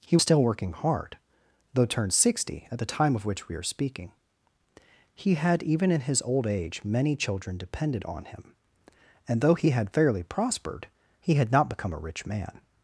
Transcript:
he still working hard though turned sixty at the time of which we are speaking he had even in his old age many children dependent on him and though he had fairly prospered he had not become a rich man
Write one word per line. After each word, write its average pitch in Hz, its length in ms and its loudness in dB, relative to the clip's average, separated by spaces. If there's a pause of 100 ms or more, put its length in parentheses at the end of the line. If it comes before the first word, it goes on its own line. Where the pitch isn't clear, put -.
he 170 140 4
still 151 220 4
working 107 300 0
hard - 460 -4 (560)
though 127 120 6
turned 107 280 -2
sixty - 560 0
at 120 80 -8
the 123 80 -4
time 147 300 2
of 101 100 -4
which 101 220 -4
we 85 80 -6
are 78 60 -8
speaking 127 500 -6 (1000)
he 196 200 2
had 170 280 2
even 160 300 2
in 156 100 2
his 127 200 0
old 123 240 0
age 92 380 -2
many 131 320 0
children 95 420 -4
dependent 120 480 -4
on - 200 -10
him - 280 -18 (720)
and 117 140 0
though 165 140 6
he - 140 2
had 117 220 0
fairly 131 300 2
prospered - 680 -6 (320)
he 170 140 2
had 127 180 2
not 139 180 4
become 101 220 -4
a 78 60 -6
rich 80 280 -10
man 98 340 -8 (240)